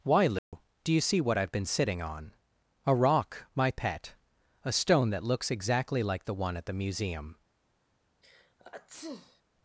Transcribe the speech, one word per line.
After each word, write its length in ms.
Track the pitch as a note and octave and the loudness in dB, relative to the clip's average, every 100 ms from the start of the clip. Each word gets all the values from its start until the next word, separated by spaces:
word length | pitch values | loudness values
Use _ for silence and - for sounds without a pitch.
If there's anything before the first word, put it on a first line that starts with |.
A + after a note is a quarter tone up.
"Why, 220 | C#3 E3 | 4 4
Lou! 360 | E3+ F#2+ _ - _ _ | 4 0 _ -20 _ _
Do 80 | - | 0
you 80 | D#3+ | 2
see 220 | - G3 | 2 2
what 160 | B2 G#2+ | 2 0
I've 140 | F#2+ | 0
been 160 | G#2 F#2+ | -2 -2
sitting 340 | - B2 F2+ | 0 0 0
on?" 320 | D#2+ D#2 D#2 _ _ _ _ _ - | -6 -8 -12 _ _ _ _ _ 2
"A 80 | |
rock, 500 | B2+ B2+ D3+ - - - | 4 6 4 0 -12 -6
my 160 | - C3 | 0 0
pet." 460 | - G#2+ D#2 - - _ _ _ _ | 0 -4 -4 -12 -20 _ _ _ _
"A 80 | C3+ | -4
stone 380 | - - E3 A#2 | -2 4 4 4
that 160 | G2 | 0
looks 260 | A2 B2+ - | -2 -4 -2
exactly 520 | A#2 G2+ B2 C3 C3 | -4 0 0 0 -2
like 200 | G#2 F#2 | 0 -2
the 120 | - | -4
one 200 | F#2+ F#2 | -4 -4
at 120 | F2 - | -4 -6
the 60 | |
museum!" 640 | F#2+ G2 F#2 G2+ D#2+ D2+ - _ _ _ _ _ _ _ _ _ - _ _ - - _ - D#4+ A3+ - _ _ _ | -4 -4 -2 -4 -4 -10 -16 _ _ _ _ _ _ _ _ _ -20 _ _ -20 -20 _ -14 -12 -14 -16 _ _ _